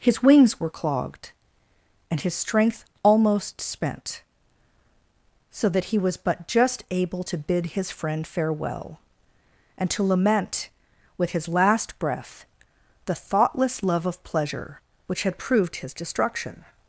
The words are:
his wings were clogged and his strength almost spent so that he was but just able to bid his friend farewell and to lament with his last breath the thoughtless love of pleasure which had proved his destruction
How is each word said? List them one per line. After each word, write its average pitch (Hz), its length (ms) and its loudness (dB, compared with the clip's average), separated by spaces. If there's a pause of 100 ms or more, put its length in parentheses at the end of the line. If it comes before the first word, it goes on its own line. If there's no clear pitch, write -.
his - 220 2
wings 269 360 8
were 165 120 -4
clogged 143 600 -6 (760)
and 156 100 -2
his 175 140 -4
strength - 500 0 (200)
almost 208 580 2
spent - 640 -8 (1300)
so - 180 0
that 180 240 -2
he 214 60 2
was 185 180 -2
but - 300 -4
just 247 420 2
able 180 340 -4
to - 140 -6
bid 170 380 -2
his 190 160 -4
friend 156 340 -6
farewell 156 760 -6 (800)
and 185 140 -2
to 202 120 -2
lament 190 640 0 (480)
with 175 140 0
his 160 180 -4
last 190 500 2
breath - 480 -6 (600)
the 170 100 -2
thoughtless 226 680 0
love 175 200 0
of 180 200 -4
pleasure 143 560 -6 (260)
which - 160 -4
had 180 140 -2
proved 208 400 0
his - 160 -10
destruction - 720 -6 (240)